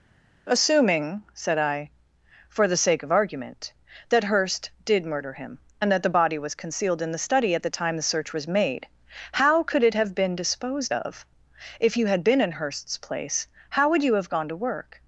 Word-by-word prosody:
"Assuming," 210 Hz, -, +3 dB
said 165 Hz, -4 st, -2 dB
I, 150 Hz, -1 st, -1 dB, 0.6 s
"for 210 Hz, -2 st, +2 dB
the 180 Hz, -1 st, 0 dB
sake 155 Hz, -, +3 dB
of 145 Hz, -, -8 dB
argument, 160 Hz, -, -1 dB, 0.3 s
that 235 Hz, -2 st, +4 dB
Hurst 200 Hz, -2 st, 0 dB, 0.2 s
did 205 Hz, -5 st, +3 dB
murder 145 Hz, -4 st, -6 dB
him 130 Hz, -2 st, -13 dB, 0.2 s
and 205 Hz, -1 st, +3 dB
that 185 Hz, -2 st, +2 dB
the 190 Hz, -2 st, 0 dB
body 165 Hz, -3 st, +3 dB
was 150 Hz, 0 st, -6 dB
concealed 170 Hz, 0 st, -3 dB
in 165 Hz, -, -3 dB
the 165 Hz, -, -5 dB
study 225 Hz, -2 st, +2 dB
at 165 Hz, -, -6 dB
the 170 Hz, -, -2 dB
time 165 Hz, -1 st, -2 dB
the 160 Hz, -, -6 dB
search 155 Hz, 0 st, -1 dB
was 155 Hz, -3 st, -5 dB
made. 200 Hz, +4 st, -1 dB, 0.5 s
How 300 Hz, +4 st, +5 dB
could 295 Hz, -3 st, 0 dB
it 230 Hz, -2 st, +5 dB
have 215 Hz, -3 st, 0 dB
been 190 Hz, -2 st, 0 dB
disposed 250 Hz, +9 st, -2 dB
of? -, -, -5 dB, 0.6 s
If 230 Hz, +1 st, +2 dB
you 230 Hz, -3 st, +2 dB
had 190 Hz, -3 st, +1 dB
been 245 Hz, +7 st, +4 dB
in 180 Hz, -, 0 dB
Hurst's 150 Hz, -3 st, -6 dB
place, -, -, -4 dB, 0.2 s
how 280 Hz, +1 st, +4 dB
would 320 Hz, -2 st, +2 dB
you 260 Hz, -, +3 dB
have 195 Hz, -2 st, -2 dB
gone 160 Hz, -3 st, -3 dB
to 160 Hz, -, -7 dB
work?" 250 Hz, +7 st, -7 dB
185 Hz, 200 wpm, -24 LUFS, 160-230 Hz, 0.6 s, How